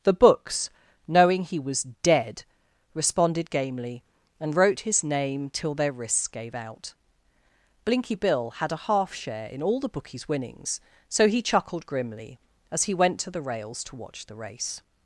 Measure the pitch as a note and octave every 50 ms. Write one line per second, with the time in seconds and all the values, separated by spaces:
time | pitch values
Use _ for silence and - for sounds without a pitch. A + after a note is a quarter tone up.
0 | _ G3 F#3 - B3 A3 - - _ - - - - - _ _ _ _ _ _
1 | _ - D#3+ F3+ F3+ F3+ F#3 F#3 F3+ - F#3 D#3 C3 C#3 C3+ - - B2+ A#2+ _
2 | - E3+ D#3+ C3+ A2+ A2+ G#2 - - _ _ _ _ _ _ _ _ _ _ D#3
3 | D3+ - - F#3+ E3+ E3 E3 E3 E3 - - C#3+ C3+ C3+ B2+ B2+ A#2+ A#2+ B2 A#2+
4 | _ _ _ _ _ _ _ _ D#3+ D#3 D3+ F3 F#3 G3+ F#3+ - - A3 G#3+ -
5 | - D3 D3 C#3+ C#3 C#3 C3+ C#3 C#3+ C#3 - - - D#3 D3 D3 D3 C#3+ C3 B2
6 | A#2 G#2+ - - - - - A#2+ A2+ A#2 A#2+ A#2+ A2+ A2 A2+ _ - - - _
7 | _ _ _ _ _ _ _ _ _ _ _ _ _ _ _ _ _ G#3+ B3 B3+
8 | A#3+ - A3+ F#3 - G3 D#3 B2 A#2 A2+ - - E3 D3+ D#3+ D3+ - - G#3+ G3
9 | F#3+ - - - - C#3 A2 A2 A2 G#2+ - C3 D3+ F#3+ A#3 C4+ C#4 B3 - C#3+
10 | - - - A#2+ - - D3+ C#3 B2+ - - - - - - - _ _ _ _
11 | _ _ - - A3 G#3+ G#3 B3 A3 - - F#3+ - - - E3 - - C#3+ C3
12 | B2 A#2 A2 A2 A2+ - B2+ _ _ _ _ _ _ _ D#3+ D3+ - - F#3+ F3
13 | F3+ F3+ F3 - - F#3+ F3+ F3 C#3+ C3+ A#2+ A2+ G#2+ G#2+ - - - - - B2
14 | G#2+ - - - - - G#2+ A2 A2 G2+ G#2+ A#2+ - - - - _ _ _ _
15 | _